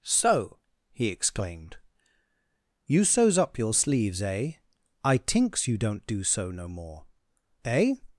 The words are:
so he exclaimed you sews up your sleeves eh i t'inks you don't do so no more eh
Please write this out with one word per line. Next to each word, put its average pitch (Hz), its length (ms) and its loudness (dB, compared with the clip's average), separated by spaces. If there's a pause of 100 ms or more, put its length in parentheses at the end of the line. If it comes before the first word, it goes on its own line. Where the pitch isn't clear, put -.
so - 580 2 (320)
he 120 160 -2
exclaimed 85 680 -4 (1080)
you 170 180 4
sews 214 340 4
up 185 200 0
your 113 160 0
sleeves 107 480 0
eh 101 320 -4 (500)
i 135 140 4
t'inks - 500 0
you 117 100 0
don't 104 280 -4
do 101 180 -6
so 92 280 -2
no 90 160 -10
more 82 380 -12 (580)
eh 190 320 2 (220)